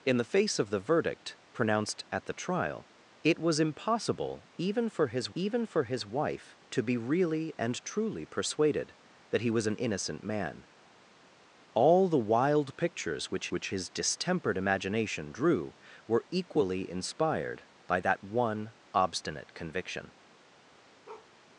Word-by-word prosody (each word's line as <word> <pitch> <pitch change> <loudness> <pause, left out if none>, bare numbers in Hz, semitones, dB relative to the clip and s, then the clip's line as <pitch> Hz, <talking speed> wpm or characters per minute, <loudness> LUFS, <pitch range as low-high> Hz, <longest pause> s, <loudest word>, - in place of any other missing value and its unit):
In 130 -2 +4
the 120 -2 -1
face 200 +1 +4
of 110 - 0
the 105 - +1
verdict 95 - 0 0.2
pronounced 105 -1 0
at - - -3
the - - -5
Trial, - - -3 0.4
it 160 +2 +6
was 160 -1 +2
impossible 200 +9 -1
even 210 +7 0
for 150 - +1
his 120 -2 -2
even 225 +6 0
for 175 - 0
his 120 -3 -3
wife 135 +9 -4
to - - +1
be 125 -1 0
really 160 +5 0
and 115 0 -2
truly 215 -2 -3
persuaded 150 -1 +1 0.4
that - - +2
he 120 +1 +1
was 115 0 +1
an 105 -1 0
innocent 100 -10 -2
man. 105 -3 -5 1.1
All 180 +6 +7
the 150 - +3
wild 135 +5 +4
pictures 170 0 -3
which - - -3
which - - -3
his 95 -3 -4
distempered 180 - +1
imagination 95 -4 0
drew 70 - +1 0.3
were 115 +1 +2
equally 95 - 0
inspired 95 - -2 0.2
by - - +2
that - - +1
one 110 0 -1 0.2
obstinate - - 0
conviction. 80 -2 -7
125 Hz, 140 wpm, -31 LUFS, 105-160 Hz, 1.1 s, All